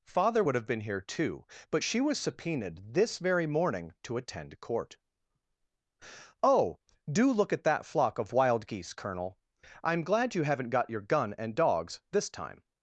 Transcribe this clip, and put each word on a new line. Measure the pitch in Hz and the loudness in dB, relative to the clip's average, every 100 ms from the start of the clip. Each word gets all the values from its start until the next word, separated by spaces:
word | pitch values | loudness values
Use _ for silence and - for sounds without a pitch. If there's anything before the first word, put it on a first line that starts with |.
Father | - 180 202 226 | -2 2 2 4
would | 175 | 2
have | 123 113 | 0 0
been | 113 | -4
here, | 104 98 | -2 -6
too, | - - 139 71 - - - | -4 -2 -2 -4 -12 -20 -4
but | 156 | -2
she | - 226 | 0 0
was | 285 277 | 0 0
subpoenaed | 160 - 170 151 95 85 101 | -4 -4 -4 -4 -4 -8 -4
this | 135 233 - | 0 0 0
very | 175 180 160 | 0 0 2
morning | 151 175 95 82 - | 0 0 -2 -8 -14
to | - 120 | -6 -6
attend | 120 92 73 76 | -6 -12 -12 -14
court. | - 117 78 - _ _ _ _ _ _ _ _ _ _ - - - _ | -4 -4 -4 -14 _ _ _ _ _ _ _ _ _ _ -20 -20 -20 _
Oh! | 254 254 101 - _ _ - | 4 6 4 -2 _ _ -2
do | 147 269 | 2 4
look | 220 196 | 4 2
at | 160 | 2
that | 160 147 - | 2 0 0
flock | 160 120 - | 0 2 0
of | 107 | 0
wild | 123 131 117 107 | 4 4 4 0
geese, | 104 85 | -8 -8
colonel! | - 107 90 92 - _ _ - - | -8 -6 -4 -6 -8 _ _ -20 -6
I'm | - 170 | -2 -2
glad | 160 214 247 | 0 0 0
you | 190 | 0
haven't | 147 135 120 | 0 0 0
got | 127 117 | 0 0
your | 113 | -6
gun | 104 151 110 101 | 0 0 0 -4
and | 113 | -4
dogs | 110 160 85 85 - _ | 0 2 2 -2 -12 _
this | 202 - | -4 -4
time!" | - 73 50 _ _ | -10 -12 -12 _ _